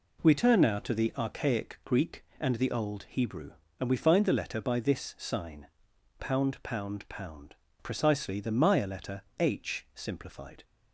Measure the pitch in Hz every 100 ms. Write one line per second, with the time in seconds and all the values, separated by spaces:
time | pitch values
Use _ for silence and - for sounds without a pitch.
0 | _ _ 160 151 247 226 123 104 - 110
1 | 113 - 113 - 147 117 - - - 123
2 | 170 - _ - 131 113 127 123 104 104
3 | - - 123 87 73 - _ _ 123 127
4 | 160 185 196 123 85 110 123 120 120 139
5 | - - - 110 85 73 - _ _ _
6 | _ _ - 135 139 127 - 110 101 101
7 | - - 92 76 71 - _ _ - 104
8 | 151 143 - 98 104 110 165 175 95 95
9 | - 98 _ - 160 101 - - - -
10 | - 87 - - 67 - - _ _